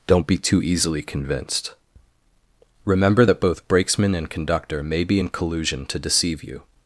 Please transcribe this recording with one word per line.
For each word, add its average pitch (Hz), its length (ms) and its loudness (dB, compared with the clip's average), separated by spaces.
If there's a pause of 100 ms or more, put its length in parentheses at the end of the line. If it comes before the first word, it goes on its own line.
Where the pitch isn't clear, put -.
Don't 90 200 4
be 95 100 2
too 90 240 2
easily 80 400 -2
convinced. - 680 -6 (1120)
Remember 101 400 4
that 98 180 4
both 87 260 -2
brakesman 95 500 2
and 80 120 -6
conductor 80 540 -4
may 78 200 -2
be 98 160 2
in 92 120 0
collusion 80 580 -4
to - 120 -6
deceive 78 440 -2
you. 65 200 -14 (240)